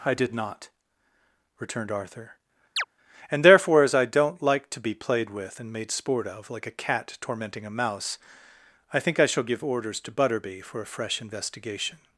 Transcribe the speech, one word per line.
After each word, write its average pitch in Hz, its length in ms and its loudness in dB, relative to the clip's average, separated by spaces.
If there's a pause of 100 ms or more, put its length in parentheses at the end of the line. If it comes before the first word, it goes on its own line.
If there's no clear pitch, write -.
"I 135 100 2
did 123 200 0
not," 110 360 -8 (880)
returned 110 320 -6
Arthur. 104 460 -8 (920)
"And 147 160 0
therefore 170 380 10
as 135 100 2
I 131 120 4
don't 147 360 2
like 139 300 0
to - 80 -10
be 110 140 -4
played 117 360 -2
with 101 320 -10
and 113 140 -12
made 110 180 -8
sport 120 360 -2
of, 101 240 -14
like 113 160 -10
a 113 40 -10
cat - 500 -4
tormenting 110 440 -8
a 107 60 -10
mouse 110 480 -4 (720)
I 143 80 0
think 160 200 0
I 147 80 8
shall 131 160 0
give 117 200 -2
orders 120 380 -4
to - 100 -12
Butterby 107 500 -2
for 113 200 -10
a 101 60 -12
fresh - 340 -6
investigation." 107 800 -8 (180)